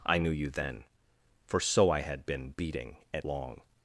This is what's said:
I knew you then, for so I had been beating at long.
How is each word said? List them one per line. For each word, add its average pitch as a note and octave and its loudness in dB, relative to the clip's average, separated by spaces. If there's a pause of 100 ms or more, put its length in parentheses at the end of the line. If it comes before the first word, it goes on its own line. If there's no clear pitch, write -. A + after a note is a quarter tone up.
I F2 4
knew E2 2
you D2 -2
then, C#2 -6 (600)
for - 0
so F#2+ 6
I D2 2
had C#2+ -6
been C2+ -6
beating D2+ -6 (160)
at D2+ -6
long. C2+ -6 (240)